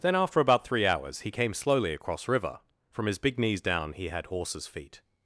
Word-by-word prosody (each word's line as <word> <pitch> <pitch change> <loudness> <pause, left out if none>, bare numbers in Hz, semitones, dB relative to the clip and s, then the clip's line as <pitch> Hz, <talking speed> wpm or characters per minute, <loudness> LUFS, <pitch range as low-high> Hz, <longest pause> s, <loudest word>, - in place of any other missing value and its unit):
Then 180 +1 +3
after 185 -3 +3
about 130 -5 +6
three - - +1
hours - - 0
he 105 - -6
came 120 0 0
slowly 130 - +2
across 75 - -6
river. - - 0 0.3
From 115 - -5
his 100 -3 -1
big 135 0 0
knees 110 -5 +1
down 80 -4 -1
he 90 0 -7
had 85 0 -6
horse's 90 -2 -5
feet. 70 - -14
105 Hz, 215 wpm, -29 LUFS, 90-130 Hz, 0.3 s, about